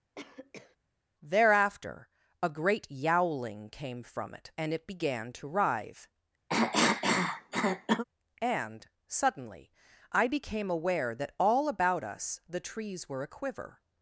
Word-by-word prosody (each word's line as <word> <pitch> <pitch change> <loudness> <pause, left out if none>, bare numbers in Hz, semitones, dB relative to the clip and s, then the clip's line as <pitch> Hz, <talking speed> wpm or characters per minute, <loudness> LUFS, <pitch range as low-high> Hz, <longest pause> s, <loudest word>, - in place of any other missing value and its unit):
Thereafter, 205 +3 +4 0.3
a 175 - +3
great 180 +8 +1
yowling 140 - 0
came 120 +1 -10
from - - -9
it, - - -17
and 160 0 -2
it 160 0 -5
began 140 - -4
to 145 - -11
writhe. 200 +7 -1 2.4
And, 115 - -2 0.2
suddenly, 265 - -2 0.4
I - - +5
became 215 -8 -3
aware 165 -8 0
that 140 +5 -7
all 240 +10 +4
about 180 - +2
us - - -5
the 180 +2 -5
trees 205 -6 -8
were 135 -1 -6
a 140 - -7
quiver. 270 - -9
170 Hz, 110 wpm, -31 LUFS, 140-205 Hz, 2.4 s, I